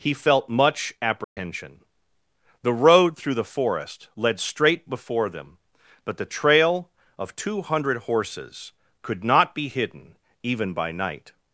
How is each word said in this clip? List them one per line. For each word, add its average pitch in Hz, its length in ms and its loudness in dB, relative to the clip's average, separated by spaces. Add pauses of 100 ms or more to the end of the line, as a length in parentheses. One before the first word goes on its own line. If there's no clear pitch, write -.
He 147 140 -2
felt 139 340 2
much 135 500 2
apprehension. 92 840 -6 (800)
The 123 100 0
road 165 420 6
through 135 200 -4
the 113 160 -4
forest 95 640 -4
led 110 240 -2
straight 156 500 0
before 117 400 -4
them, 76 300 -14 (460)
but 104 120 -6
the 101 80 -6
trail 160 640 2 (300)
of 95 160 -10
two 208 260 -6
hundred 143 440 -2
horses 98 680 -6 (320)
could 95 200 -8
not 143 300 4
be 151 140 -8
hidden 113 500 -8 (260)
even 110 300 -4
by 82 220 -4
night. 87 400 -8 (200)